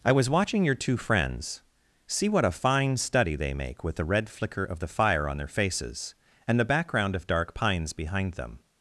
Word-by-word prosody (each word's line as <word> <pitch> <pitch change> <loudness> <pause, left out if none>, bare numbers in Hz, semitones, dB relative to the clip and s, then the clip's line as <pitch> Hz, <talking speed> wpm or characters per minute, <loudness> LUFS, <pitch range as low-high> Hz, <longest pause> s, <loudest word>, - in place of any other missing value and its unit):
"I 125 - +6
was 135 -1 +4
watching 195 +4 +3
your 135 -4 +3
two 125 0 -1
friends. 65 - -1 0.5
See 200 - +1
what 200 -4 +3
a - - +4
fine 135 0 +2
study 80 -8 +2
they 70 -2 -3
make 65 -3 -8
with 80 - -5
the 85 - -2
red 105 +5 +1
flicker 110 -3 -5
of 90 -4 -6
the - - -5
fire 95 -10 +2
on 70 - -4
their 70 0 -7
faces 90 +4 -2 0.3
and 115 +1 +3
the 120 - +4
background 110 - +1
of 90 -1 -6
dark 85 +1 -1
pines 90 -7 0
behind 90 +3 -4
them." 60 -6 -10
100 Hz, 210 wpm, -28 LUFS, 80-130 Hz, 0.5 s, I